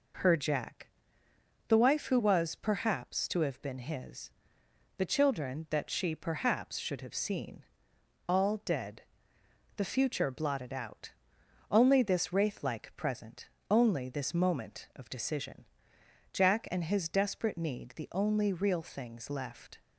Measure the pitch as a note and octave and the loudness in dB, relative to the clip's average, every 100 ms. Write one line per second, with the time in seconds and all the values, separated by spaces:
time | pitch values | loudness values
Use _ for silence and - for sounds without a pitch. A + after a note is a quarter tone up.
0 | _ - F#3 E3 - C3+ A2+ - - _ | _ 0 2 2 2 -2 -4 -14 -20 _
1 | _ _ _ _ _ _ _ A3 B3 D4 | _ _ _ _ _ _ _ 6 6 4
2 | - B3+ G#3 F#3 E3 - - G3 A#3 C#3 | 2 2 4 4 2 -4 -2 0 0 -2
3 | - - - F3 D3 C3 C#3+ C3 B2 C#3 | -4 -6 -2 0 -2 -2 -8 -6 -6 -6
4 | B2+ A#2 - _ _ _ _ _ _ - | -8 -14 -18 _ _ _ _ _ _ -4
5 | F3+ - C#4+ G3 C3+ C#3 D#3+ D3+ - - | -2 4 4 2 -4 -4 -2 -2 -2 -4
6 | F3 D#3+ - D#3 B3 C#3 F#2 - - C3 | -2 -2 -4 -2 0 -2 -6 -8 -6 -6
7 | B2+ - - F#3 - - - _ _ _ | -6 -8 -4 -4 -6 -12 -20 _ _ _
8 | _ _ - F#3 G3 G#3+ - D3 G#2 G#2+ | _ _ 0 2 2 0 -2 -2 -2 -10
9 | _ _ _ _ _ _ _ - G3 - | _ _ _ _ _ _ _ -6 -2 2
10 | C4+ - D3 B2+ D3+ C#3 B2+ C3 A2+ - | 0 0 -2 0 -2 -2 -6 -6 -8 -12
11 | - _ _ _ _ _ _ G#3+ B3+ C4+ | -20 _ _ _ _ _ _ 6 8 6
12 | G#3+ F3+ - F#3 G#3 - C#3 A2+ - - | 4 2 2 2 0 0 -4 -4 -8 -4
13 | C#3+ B2 A2+ - - _ _ A3 A#3+ D#3 | -4 -4 -10 -16 -20 _ _ 4 6 2
14 | B2+ C#3 C3 E3+ F3+ E3 G#2+ - - - | -2 -4 0 2 2 2 -4 -12 -16 -16
15 | - B2 - D3+ - - - _ _ _ | -10 -8 -4 -4 -6 -14 -20 _ _ _
16 | _ _ _ - F#3 A3 - F3+ D#3+ G3+ | _ _ _ 2 4 4 -2 -4 0 0
17 | E3 F#3+ G3+ - A3 - E3 B2+ B2 - | 0 0 0 -2 -4 -2 -4 -4 -10 -10
18 | D3+ F#3+ G#3 G#3 G#3 F3 G3+ F3 - - | -6 -2 0 2 0 0 0 0 -4 -10
19 | B2 A#2 - C#3+ B2+ - - - _ | -10 -10 -6 -6 -6 -10 -20 -20 _